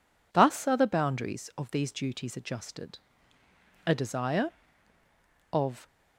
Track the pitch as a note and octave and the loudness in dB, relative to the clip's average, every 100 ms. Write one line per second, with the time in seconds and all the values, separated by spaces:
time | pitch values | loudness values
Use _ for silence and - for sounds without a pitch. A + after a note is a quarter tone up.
0 | _ _ _ E3+ C4 - - B3+ C4 E3 | _ _ _ 6 6 6 -2 2 2 2
1 | C#3+ B2+ A2+ G#2 - - C3+ D3 C#3+ - | 0 0 -4 -8 -10 -10 -4 -2 -2 -4
2 | C3+ A#2+ B2 - - B2 - - - - | -6 -6 -8 -10 -8 -8 -8 -14 -16 -16
3 | _ _ _ _ _ _ _ _ - C#3 | _ _ _ _ _ _ _ _ 0 0
4 | C3 C3 B2+ E3 D#4 _ _ _ _ _ | 0 -2 0 0 -2 _ _ _ _ _
5 | _ _ _ _ _ D#3 C3+ A#2+ - _ | _ _ _ _ _ 0 0 -4 -18 _
6 | _ | _